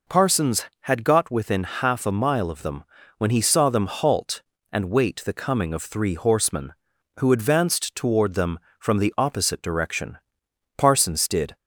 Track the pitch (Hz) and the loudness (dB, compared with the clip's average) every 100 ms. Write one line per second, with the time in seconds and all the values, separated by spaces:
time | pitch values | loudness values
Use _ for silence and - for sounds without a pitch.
0 | _ 180 190 - 147 107 - _ - 127 | _ 2 4 2 2 0 -6 _ -2 0
1 | 113 160 - 117 107 98 90 - 127 120 | 4 2 2 -4 0 -2 -2 -2 -2 0
2 | 107 98 135 135 87 78 80 73 - - | -2 0 0 0 -2 -4 -8 -8 -14 -20
3 | - _ 107 117 104 170 143 117 98 - | -20 _ 0 2 2 4 4 2 -2 0
4 | 156 92 - - _ _ _ 101 92 117 | 2 0 -2 -12 _ _ _ -6 0 0
5 | 120 - - - - 123 82 80 - 107 | 0 -4 -8 -8 -4 -2 -2 -4 -8 -4
6 | 104 80 117 110 - 78 69 - _ _ | -4 0 0 2 0 -4 -10 -18 _ _
7 | _ - 131 123 107 156 170 - - - | _ -2 2 2 4 2 2 -2 -6 -4
8 | 123 110 104 92 87 82 _ _ - 107 | 0 2 2 0 -2 -4 _ _ -2 0
9 | 104 - 139 104 - 85 90 82 80 - | 0 0 -2 -2 -4 -4 -4 -2 -2 -6
10 | 76 - _ _ _ _ _ - 139 135 | -8 -14 _ _ _ _ _ 2 4 4
11 | 92 80 - 90 73 - | 0 -2 -2 -2 -2 -8